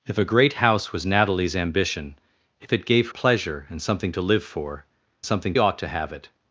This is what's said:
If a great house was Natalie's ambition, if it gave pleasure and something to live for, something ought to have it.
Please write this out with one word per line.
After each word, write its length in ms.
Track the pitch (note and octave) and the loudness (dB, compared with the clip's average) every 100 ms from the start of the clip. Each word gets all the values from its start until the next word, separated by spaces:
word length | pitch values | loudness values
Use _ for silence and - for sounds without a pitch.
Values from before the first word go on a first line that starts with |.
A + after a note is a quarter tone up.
| - | -4
If 100 | G#2+ | -2
a 80 | |
great 280 | G2 A2+ C#3 | 2 4 4
house 380 | - A#2 G#2+ - | 4 4 4 -2
was 140 | F2 | -6
Natalie's 500 | F2+ G2+ G#2 F#2 F2+ | 0 2 4 2 -2
ambition, 600 | F#2+ F2 F2 F#2 - D2 C#2+ _ _ _ _ | -2 -2 0 -2 -4 -10 -16 _ _ _ _
if 140 | - | -4
it 140 | A2+ - | -4 2
gave 240 | A#2+ A2+ | 2 2
pleasure 580 | - B2+ A#2 F2 D2 C#2+ | 0 2 2 -2 -8 -10
and 120 | D#2+ | -8
something 300 | - G2+ F#2+ | -4 -2 -2
to 80 | F2+ | -2
live 220 | F#2 G#2+ | 2 0
for, 420 | - D#2+ D2 D2+ _ _ _ _ | 0 -8 -8 -10 _ _ _ _
something 300 | - G2+ F#2+ F2+ | -4 -4 0 2
ought 200 | G#2 - | 2 0
to 80 | E2 | -6
have 260 | D#2+ D#2 | -6 -6
it. 160 | D2+ - _ _ | -10 -16 _ _